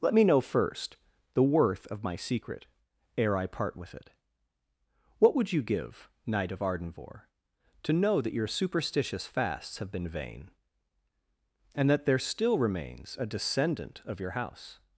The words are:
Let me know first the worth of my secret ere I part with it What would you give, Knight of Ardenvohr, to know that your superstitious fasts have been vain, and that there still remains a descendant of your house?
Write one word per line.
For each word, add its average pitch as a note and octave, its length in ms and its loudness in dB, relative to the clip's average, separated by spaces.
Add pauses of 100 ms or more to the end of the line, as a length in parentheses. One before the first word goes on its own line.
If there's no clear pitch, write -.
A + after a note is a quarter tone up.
Let F#3+ 140 2
me A3 80 8
know D#3+ 180 6
first - 560 -2 (380)
the C3 80 6
worth C#3 440 2
of G#2 160 -8
my F2+ 120 -2
secret - 500 -6 (520)
ere G#2+ 200 2
I F#2+ 80 0
part - 320 -4
with F2 160 -12
it - 160 -16 (1080)
What A3+ 160 8
would B3 180 0
you D#3 80 2
give, F#2 480 -4 (160)
Knight G2 260 0
of F#2 80 -8
Ardenvohr, E2+ 680 -6 (560)
to D3+ 100 2
know F#3+ 260 2
that A2 140 -2
your A2 140 0
superstitious D3 800 -2
fasts - 500 -4
have F#2+ 140 -6
been F2+ 160 -4
vain, C#2+ 420 -8 (1300)
and C#3 120 4
that C#3+ 180 4
there C3+ 120 4
still A3+ 400 0
remains E2 600 -2
a A2+ 80 -2
descendant C3 800 -2
of G2 160 -8
your F2+ 100 -4
house? - 480 -10 (180)